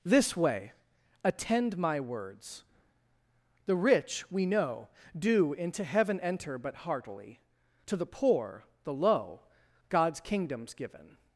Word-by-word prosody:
This 255 Hz, +8 st, +5 dB
way. 170 Hz, -2 st, 0 dB, 0.5 s
Attend 230 Hz, -3 st, +1 dB
my 160 Hz, -4 st, 0 dB
words. 105 Hz, -7 st, -9 dB, 1.0 s
The 190 Hz, -, +3 dB
rich, 210 Hz, +9 st, +3 dB
we 190 Hz, 0 st, +1 dB
know, 205 Hz, -2 st, 0 dB, 0.3 s
Do 195 Hz, -5 st, +4 dB
into 175 Hz, +6 st, -4 dB
heaven 210 Hz, 0 st, +2 dB
Enter 175 Hz, -7 st, -4 dB
but 135 Hz, +1 st, -8 dB
heartily; 125 Hz, -12 st, -8 dB, 0.5 s
to 205 Hz, -, -1 dB
the 175 Hz, -, -3 dB
poor, 270 Hz, -2 st, +1 dB, 0.2 s
the 150 Hz, -, -5 dB
low, 195 Hz, +11 st, +2 dB, 0.5 s
God's 165 Hz, -3 st, +2 dB
kingdom's 150 Hz, -, -4 dB
given. -, -, -13 dB
175 Hz, 120 wpm, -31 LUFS, 145-205 Hz, 1.0 s, This